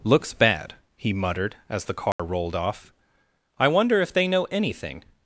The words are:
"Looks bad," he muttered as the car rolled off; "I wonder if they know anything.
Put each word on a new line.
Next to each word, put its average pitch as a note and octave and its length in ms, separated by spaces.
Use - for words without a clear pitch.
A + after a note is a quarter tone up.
"Looks B2 300
bad," G#2 400
he - 180
muttered F#2+ 440
as G#2 160
the - 80
car - 320
rolled F2 300
off; F2+ 360
"I C3 80
wonder G#3 340
if F3 100
they F#3 160
know F#3 180
anything. A2 580